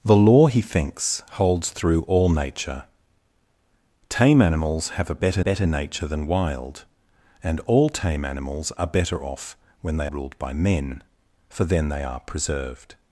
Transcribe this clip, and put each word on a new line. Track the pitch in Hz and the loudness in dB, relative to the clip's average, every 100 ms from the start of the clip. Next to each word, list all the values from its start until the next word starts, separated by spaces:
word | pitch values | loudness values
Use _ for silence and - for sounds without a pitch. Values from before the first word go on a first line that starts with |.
The | 110 | 6
law, | 104 104 127 156 | 6 8 8 6
he | 120 | 4
thinks, | 107 95 69 - - - - | 0 -2 -2 -4 -6 -6 -10
holds | - 92 90 - | 0 0 2 -4
through | - 82 82 | -2 0 0
all | - 92 92 | 2 2 4
nature: | 78 69 - - 67 - _ _ _ _ _ _ _ _ _ _ _ _ | 2 -2 -8 -10 -10 -14 _ _ _ _ _ _ _ _ _ _ _ _
Tame | - 127 147 | 2 6 6
animals | 92 80 78 80 - | 6 2 0 -2 -6
have | - - | -6 -6
a | |
better | - 95 92 | -2 -2 0
better | 92 98 | -2 0
nature | 90 76 73 - 73 | 0 -2 -4 -8 -6
than | 76 76 | -4 -2
wild, | 90 85 65 64 71 - _ _ _ _ _ | -2 -2 -4 -10 -16 -20 _ _ _ _ _
and | 82 80 | -6 -4
all | - 120 151 | 2 2 2
tame | - 87 73 | 0 -2 -2
animals | 71 67 67 71 78 - | -4 -6 -8 -8 -8 -6
are | 85 | -2
better | 90 85 87 | 0 0 -4
off | 69 67 - - _ _ | -8 -12 -14 -18 _ _
when | 87 78 | -6 -4
they | 73 | -4
ruled | 71 69 - | -6 -10 -10
by | 67 | -8
men, | 73 95 87 67 64 _ _ _ _ _ | -2 0 0 -4 -12 _ _ _ _ _
for | - 87 | -4 0
then | 87 76 | 0 0
they | 71 | -4
are | 67 64 | -6 -10
preserved. | - 78 - 71 65 64 - - _ | -10 -8 -6 -6 -6 -12 -20 -20 _